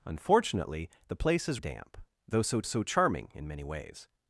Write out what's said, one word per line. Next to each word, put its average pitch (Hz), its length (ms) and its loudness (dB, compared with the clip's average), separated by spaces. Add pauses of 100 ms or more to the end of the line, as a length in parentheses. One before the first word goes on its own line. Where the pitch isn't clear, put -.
Unfortunately, 82 840 2 (180)
the 92 80 -4
place 165 320 2
is 147 140 -4
damp, - 420 -8 (300)
though 110 160 2
so 110 220 0
so 113 200 -2
charming 101 520 0
in - 120 -8
many 73 160 -8
ways. 73 460 -10 (200)